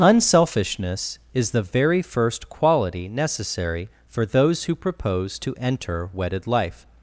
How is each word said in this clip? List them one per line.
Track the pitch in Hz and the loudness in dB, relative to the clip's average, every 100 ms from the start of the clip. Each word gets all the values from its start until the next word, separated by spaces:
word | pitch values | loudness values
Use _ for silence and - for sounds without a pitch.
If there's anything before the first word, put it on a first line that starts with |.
Unselfishness | 175 233 - 175 165 - 95 - 92 95 - - _ | 8 6 6 4 4 0 -2 -4 -4 -4 -8 -12 _
is | 131 110 | -4 0
the | 120 | -2
very | 92 131 147 180 | 0 0 2 0
first | - 123 117 - - | -2 0 0 -2 -12
quality | - 156 156 95 87 90 | 0 2 2 0 -4 -8
necessary | 117 156 - 104 - 85 82 95 _ _ | -4 -4 -4 -6 -4 -4 -4 -8 _ _
for | - | -4
those | 110 131 147 170 | 0 2 2 0
who | - | -4
propose | 165 190 - 107 92 95 - | -4 -4 -4 -2 -2 -4 -6
to | - - | -8 -4
enter | 127 131 - 85 90 | -4 -4 -4 -6 -6
wedded | 92 90 95 113 | -4 -4 -4 0
life. | 120 85 - - _ | 0 -2 -8 -20 _